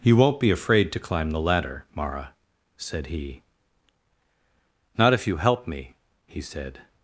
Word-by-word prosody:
"You 120 -2 +7
won't 135 +3 +5
be 120 - +3
afraid 100 +3 +3
to - - -4
climb 80 -3 -3
the 80 - -3
ladder, 80 -5 -1
Mara?" 70 -2 -7 0.4
said - - -8
he. 70 -5 -9 1.5
"Not 120 +3 +7
if 125 -2 -1
you 95 - 0
help 125 +1 +1
me," 65 -2 -10 0.3
he - - -11
said. 70 -3 -11
85 Hz, 155 wpm, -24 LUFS, 70-115 Hz, 1.5 s, You